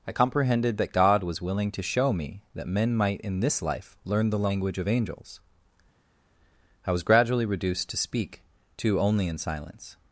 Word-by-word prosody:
I -, -, -5 dB
comprehended 125 Hz, -3 st, +2 dB
that -, -, -2 dB
God 95 Hz, +3 st, +6 dB
was 85 Hz, -2 st, -5 dB
willing 100 Hz, +3 st, -2 dB
to 95 Hz, -, -6 dB
show 125 Hz, +9 st, +2 dB
me 85 Hz, +2 st, -5 dB
that -, -, -8 dB
men 110 Hz, +6 st, +1 dB
might 100 Hz, -3 st, 0 dB
in 95 Hz, -4 st, -4 dB
this 140 Hz, +9 st, +1 dB
life -, -, -5 dB
learn 105 Hz, +3 st, +1 dB
the 105 Hz, -, 0 dB
language 95 Hz, -1 st, -1 dB
of 90 Hz, -, -4 dB
angels. 110 Hz, -4 st, -3 dB, 1.5 s
I 90 Hz, -, 0 dB
was 90 Hz, -1 st, -1 dB
gradually 120 Hz, +2 st, +5 dB
reduced 95 Hz, -3 st, -2 dB
to -, -, -4 dB
speak -, -, -3 dB, 0.3 s
to 105 Hz, -4 st, +1 dB
only 100 Hz, -2 st, +2 dB
in 80 Hz, -1 st, -5 dB
silence. 75 Hz, -2 st, -8 dB
100 Hz, 180 wpm, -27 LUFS, 95-115 Hz, 1.5 s, God